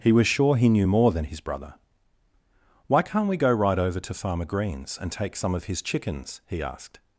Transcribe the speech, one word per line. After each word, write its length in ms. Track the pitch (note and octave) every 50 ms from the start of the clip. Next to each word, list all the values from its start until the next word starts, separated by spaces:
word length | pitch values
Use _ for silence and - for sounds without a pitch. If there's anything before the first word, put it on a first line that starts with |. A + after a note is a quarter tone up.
He 100 | - A#2
was 160 | A2 A#2 A2+
sure 280 | - - - C#3 C#3+ C#3+
he 120 | A#2+ B2
knew 200 | A#2 A2 G#2 G2
more 260 | F#2 G2 A2 A#2+ A#2+
than 140 | E2 E2 D#2
his 160 | - D#2 D2+
brother. 340 | _ D2+ C#2+ C#2 C#2 C#2+ - _ _ _ _ _ _ _ _ _ _ _ _ _ _ _ _ _ _ _ _ _ _
"Why 140 | _ C3 D3+
can't 260 | E3+ - - G#3+ G#3+
we 100 | G3+ F#3+
go 140 | D#3+ C#3+ B2+
right 260 | B2 G#2+ G#2 G2 F#2+
over 220 | F2+ F2+ F#2 F2 F#2
to 140 | - - F#2
Farmer 320 | - - G2 F2 E2+ E2+
Green's 520 | E2 G2+ G2 G#2 G2+ D2+ C2+ C2+ - -
and 140 | - F#2 F2
take 240 | - - G#2 F#2+ -
some 180 | - - F#2+ F2+
of 120 | F2 -
his 160 | - F#2+ -
chickens?" 600 | - - - - - A2 D#2 C#2 B1+ - - - _
he 160 | _ F#2+ E2 D2
asked. 360 | C2 B1+ - - - - - _ _ _